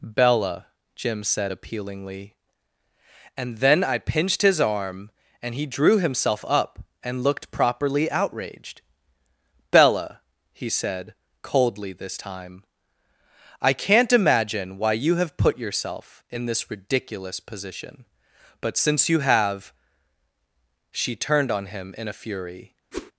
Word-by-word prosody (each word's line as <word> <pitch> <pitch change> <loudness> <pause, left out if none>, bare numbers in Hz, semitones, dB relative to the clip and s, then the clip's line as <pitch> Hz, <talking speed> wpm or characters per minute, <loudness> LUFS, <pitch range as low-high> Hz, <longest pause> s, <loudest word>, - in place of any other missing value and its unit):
"Bella," 115 -3 +2 0.3
Jim 110 -3 -4
said 100 -1 0
appealingly. 100 0 -10 1.0
And 125 -3 -6
then 145 +7 +6
I - - +1
pinched 175 +5 0
his 195 -6 +5
arm, 100 -1 -2 0.3
and 120 -1 -6
he 150 +3 -4
drew 145 - +4
himself 130 - 0
up - - 0 0.2
and 125 0 -5
looked 140 +2 -1
properly 140 +5 0
outraged. - - -5 0.9
"Bella," - - +6 0.3
he - - -7
said, 90 -2 -3 0.3
coldly 105 -7 0
this 95 +1 -9
time, 95 -1 -11 1.0
"I 135 - +4
can't 225 - +4
imagine 110 - +3
why 110 +2 +1
you 150 +11 +1
have 175 -3 -2
put - - +3
yourself 110 -5 -6
in 120 0 -6
this 115 -1 -2
ridiculous 100 -2 -4
position, 100 -5 -11 0.5
but - - -4
since 150 +1 +4
you 165 -1 +3
have" 100 -7 +2 1.2
She 120 - -2
turned 145 +2 +1
on 100 -2 -2
him 95 -1 -10
in 110 -2 -6
a - - -7
fury. 95 -4 -10
115 Hz, 125 wpm, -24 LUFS, 100-140 Hz, 1.2 s, then